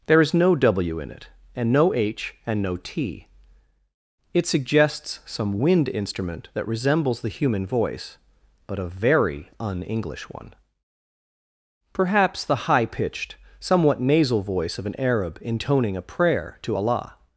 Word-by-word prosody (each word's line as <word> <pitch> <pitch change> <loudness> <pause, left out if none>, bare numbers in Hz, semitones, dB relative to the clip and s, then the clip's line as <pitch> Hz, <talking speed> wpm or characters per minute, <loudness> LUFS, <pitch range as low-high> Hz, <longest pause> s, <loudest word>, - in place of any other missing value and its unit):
There 160 +1 +8
is 155 -1 +2
no 175 +1 +6
w 90 - +2
in 75 - -9
it, - - -17 0.3
and 120 -2 0
no 150 +7 +5
h 110 0 -2
and 110 -2 -2
no 95 -3 -2
t. 90 - -7 1.1
It 175 -1 +2
suggests 150 0 +2
some 100 -2 -4
wind 160 -2 +4
instrument 95 -5 -5
that - - -4
resembles 130 +2 +1
the 115 -4 -6
human 110 -9 0
voice, - - -3 0.5
but 100 0 -7
a 90 - -5
very 80 -4 +1
un 95 -5 -5
English 110 +1 -6
one - - -15 1.4
perhaps 190 0 +2
the - - 0
high - - +5
pitched - - -5 0.2
somewhat 165 -8 +3
nasal 130 -4 +3
voice 95 -4 -3
of 100 - -8
an 105 - -6
Arab 115 - -1
intoning 115 -3 0
a - - -6
prayer 170 - 0
to - - -3
Allah. - - -2
115 Hz, 150 wpm, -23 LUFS, 100-150 Hz, 1.4 s, There